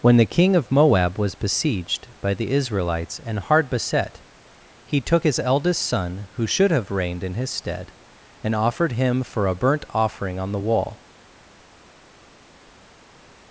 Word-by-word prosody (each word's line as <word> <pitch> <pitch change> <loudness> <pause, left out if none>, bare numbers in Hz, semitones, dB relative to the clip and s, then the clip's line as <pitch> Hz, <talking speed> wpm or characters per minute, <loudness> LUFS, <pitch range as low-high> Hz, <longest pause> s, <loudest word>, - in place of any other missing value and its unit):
When 120 0 +7
the 115 - +7
king 180 - +4
of 150 -9 +1
Moab 110 - +4
was 100 -2 -1
besieged 100 - -1
by 100 0 0
the 115 +4 -4
Israelites 95 - -1
and 115 -2 -4
hard 155 +7 +3
beset, 125 -2 -2 0.6
he 145 - 0
took 170 +5 +1
his 150 -6 +2
eldest 140 +7 +1
son, 95 +2 -3
who 115 -3 -1
should 195 - +3
have 120 - 0
reigned 90 -2 -3
in 90 -1 -5
his 130 +5 -4
stead, - - -6 0.5
and 110 +1 -1
offered 120 +9 +1
him 130 +1 0
for 105 -5 -2
a 95 - 0
burnt 135 +9 +1
offering 105 -4 -2
on 95 +1 -5
the 100 - -3
wall. 110 +2 -1
115 Hz, 155 wpm, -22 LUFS, 95-135 Hz, 0.6 s, When